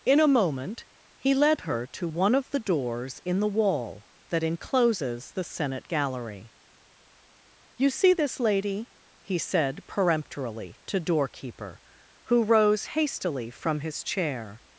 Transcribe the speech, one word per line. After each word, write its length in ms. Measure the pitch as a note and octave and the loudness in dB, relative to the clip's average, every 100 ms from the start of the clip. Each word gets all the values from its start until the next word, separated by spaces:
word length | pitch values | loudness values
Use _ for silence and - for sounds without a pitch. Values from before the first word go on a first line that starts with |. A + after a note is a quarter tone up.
In 140 | - C#4+ | 4 4
a 80 | D4+ | 6
moment 580 | C4+ F3+ C3+ C#3 A#3 - _ _ | 4 2 0 -6 -8 -14 _ _
he 200 | _ C4+ | _ 2
led 260 | C4+ D4 D#4 | 4 4 2
her 240 | E3+ A#2 B2 | 0 -2 -4
to 200 | - E3+ | -6 -6
one 280 | D#3+ F#3+ | 0 2
of 160 | C4 C4 | 2 0
the 80 | C4+ | -4
doors 600 | G#3+ D#3+ B2 A#2 C3 - F3+ | 0 0 0 -4 -6 -8 -2
in 160 | F#3 | 0
the 60 | G#3 | 0
wall 600 | G3+ G#3 D3 A2 G2 - _ _ | 2 2 0 -4 -10 -18 _ _
that 140 | E3+ | -2
encloses 920 | D#3+ E3+ - C4 A#3+ A3 C3 A#2+ - | 0 -2 0 2 2 2 -4 -4 -6
the 120 | - | -8
Senate 460 | F3 - C#3+ C3+ - | -8 -4 -2 -4 -2
Gallery. 640 | D#3 C#3+ B2+ A#2 G2+ A2+ _ _ _ _ _ _ _ _ _ _ _ _ - | -2 0 -2 -6 -10 -16 _ _ _ _ _ _ _ _ _ _ _ _ 0
"You 120 | C4+ | 0
see 240 | - F#4 | 4 4
this 260 | E4+ D4 - | 4 0 0
lady," 520 | A#3 G3 G3+ G3 A#3 _ _ _ | 2 2 0 -6 -8 _ _ _
he 180 | - F3 | -4 -4
said 480 | - F3+ C3+ D3 - | 0 0 0 -2 -6
peremptorily 880 | - F3+ D#3+ - - B2+ A2 F#2 - | 0 2 2 -2 -8 -6 -6 -10 -12
to 160 | - G3 | -6 -4
doorkeeper, 800 | E3 D#3+ C3+ - C3 - G2+ - _ - - _ | 0 0 0 -4 -12 -10 -12 -12 _ -20 -20 _
who 180 | - A#3+ | 0 2
rose 440 | G#3+ A3 G#3+ G#3+ - | 4 4 4 2 -2
hastily 600 | D#4 D4+ - F#3 C#3 A#2 | -2 -2 -2 -4 -4 -6
from 320 | - E3+ D3+ | -4 -2 -2
his 240 | D#3 - | -4 -8
chair. 600 | - - D#3+ B2+ G#2+ G#2 _ | -6 -2 -2 -4 -8 -14 _